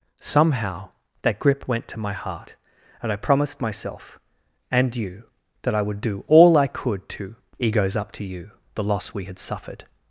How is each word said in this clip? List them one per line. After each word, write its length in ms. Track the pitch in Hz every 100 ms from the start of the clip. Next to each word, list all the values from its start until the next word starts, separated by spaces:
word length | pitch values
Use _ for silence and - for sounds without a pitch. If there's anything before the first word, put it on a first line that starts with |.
| _
Somehow, 720 | - - 147 160 127 107 87 98 _ _ _
that 180 | - 104
grip 280 | 143 135 -
went 200 | 117 -
to 100 | 110
my 140 | 104
heart, 420 | 95 98 82 - - _ _ _ _
and 100 | 113
I 40 | 104
promised 440 | - 139 143 -
myself 580 | 117 104 123 113 - - _ _ _ _ _
and 240 | 127 127
you 300 | 120 98 92 - _ _ _
that 140 | -
I 80 | 107
would 180 | 104 104
do 220 | 107 98 -
all 300 | 156 175 160
I 80 |
could 420 | 139 - 127 98 -
to 260 | - 98 113 _ _
egos 360 | 117 107 98
up 160 | 104 101
to 100 | -
you 260 | 98 90 85 _ _
the 100 | -
loss 300 | 104 101 -
we 120 | 104
had 120 | 92 92
suffered. 480 | - 101 - - - _ _